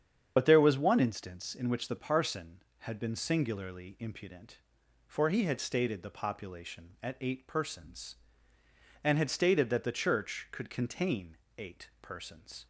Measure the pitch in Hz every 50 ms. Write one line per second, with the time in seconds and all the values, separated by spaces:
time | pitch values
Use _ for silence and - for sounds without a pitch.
0 | _ _ _ _ _ _ _ 131 127 156 160 160 147 151 135 135 147 185 233 240
1 | 127 117 101 - - 95 92 90 - - - - 123 120 123 117 - - 117 -
2 | - - 151 160 160 - - 95 82 82 87 92 _ _ _ _ - - 113 101
3 | 123 113 113 - - - 165 165 143 117 107 98 95 92 92 90 90 95 101 _
4 | 117 110 101 - - 92 87 87 101 - - _ _ _ _ _ _ _ _ _
5 | _ _ - - 151 156 175 233 214 165 135 - - - - 123 123 120 107 95
6 | 85 101 - - - 104 101 - 104 95 90 87 87 - - - 85 85 95 _
7 | - 123 131 - 131 131 131 131 _ - - 156 151 - - - 80 78 90 -
8 | - - - - - - _ _ _ _ _ _ _ _ _ _ - - - -
9 | - 151 147 156 156 131 - - 180 175 196 156 127 104 123 117 - 123 113 -
10 | - 185 143 110 98 - - - - - - - 117 - - - 123 120 - -
11 | 175 190 143 101 90 82 80 _ _ _ _ - 107 87 85 _ - - _ _
12 | - - - 85 - - 85 78 - - - - -